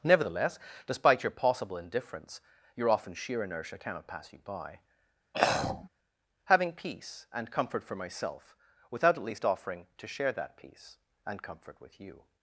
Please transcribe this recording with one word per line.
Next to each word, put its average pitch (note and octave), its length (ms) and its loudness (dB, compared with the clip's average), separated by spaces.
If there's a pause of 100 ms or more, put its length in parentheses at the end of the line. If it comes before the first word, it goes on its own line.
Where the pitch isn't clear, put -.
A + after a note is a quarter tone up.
Nevertheless, C#3+ 540 4 (300)
despite C3 360 6
your G2 80 0
possible A#2 460 0
indifference, - 640 -6 (340)
your A#2 140 4
often G#2 240 4
sheer A#2 300 -4
inertia F2 340 -6
cannot F2 300 -8
pass - 260 -8
you - 100 -20
by, E2+ 360 -8 (1700)
having F3+ 280 6
peace - 600 -10
and A#2 180 -6
comfort B2 320 0
for - 140 -8
myself F2+ 580 -8 (360)
without E3 260 4
at C3 80 -8
least A2 200 -6
offering F#2 420 -2 (120)
to G#2+ 80 -12
share C3+ 260 -2
that D#2+ 240 -6
peace - 400 -20 (300)
and G#2 160 -8
comfort - 380 -14
with - 200 -20
you. F#2 220 -16 (200)